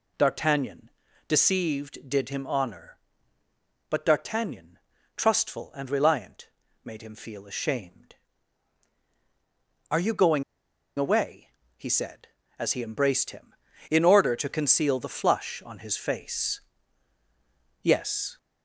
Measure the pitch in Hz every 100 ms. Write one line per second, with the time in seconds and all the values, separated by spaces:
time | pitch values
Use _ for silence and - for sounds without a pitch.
0 | _ - 139 - 160 147 123 - - _
1 | _ _ _ 147 - 190 175 143 143 -
2 | 139 139 131 139 135 139 131 90 85 -
3 | _ _ _ _ _ _ _ _ _ 156
4 | - 151 - 220 214 104 82 92 _ _
5 | _ - 220 214 - 117 - - 127 139
6 | 151 139 92 - - _ _ _ 120 110
7 | 110 107 - 104 101 - - 131 90 -
8 | _ - _ _ _ _ _ _ _ _
9 | _ _ _ _ _ _ _ _ _ 165
10 | 190 220 180 151 139 _ _ _ _ -
11 | 139 214 120 - _ _ _ _ 123 -
12 | 107 - - _ _ - 117 127 113 110
13 | 139 131 - - _ _ _ - - 160
14 | 170 202 135 120 - - 147 - 147 131
15 | 127 - 185 - - - - 104 104 -
16 | - 120 - - - - _ _ _ _
17 | _ _ _ _ _ _ _ _ 170 131
18 | - - - - _ _